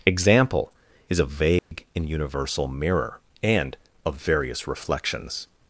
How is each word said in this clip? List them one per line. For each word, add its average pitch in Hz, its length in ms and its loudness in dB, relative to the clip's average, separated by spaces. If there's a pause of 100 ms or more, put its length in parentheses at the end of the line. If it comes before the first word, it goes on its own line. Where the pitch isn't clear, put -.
Example 95 680 4 (340)
is 87 120 0
a 73 60 4
vague 78 600 0 (100)
and 82 100 -4
universal 71 640 -4
mirror, 69 540 -2 (200)
and 95 360 0 (260)
of 69 140 -2
various 71 500 -2
reflections. - 800 -6 (220)